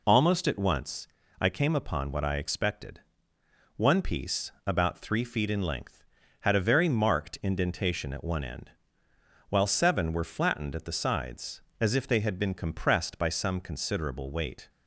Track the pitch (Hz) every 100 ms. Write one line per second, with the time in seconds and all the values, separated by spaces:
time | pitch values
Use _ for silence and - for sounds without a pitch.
0 | - 113 156 180 - - 98 71 71 -
1 | - _ _ - 92 - 143 160 - 78
2 | 69 71 73 73 71 - 104 - 50 -
3 | _ _ _ _ _ _ _ - 117 185
4 | 170 73 - - - _ - 87 87 -
5 | - 110 120 113 104 104 87 64 - _
6 | _ _ _ _ 104 101 92 139 175 117
7 | 107 78 - - 95 92 90 - 95 85
8 | 69 71 82 82 65 62 - _ _ _
9 | _ _ _ _ _ 98 101 - 170 143
10 | 82 82 82 - 175 - 73 78 - -
11 | 131 98 64 57 - - _ _ 110 127
12 | - 113 107 92 101 92 85 78 - 104
13 | - - 85 - 101 92 - 82 - 98
14 | 76 65 67 80 69 - - _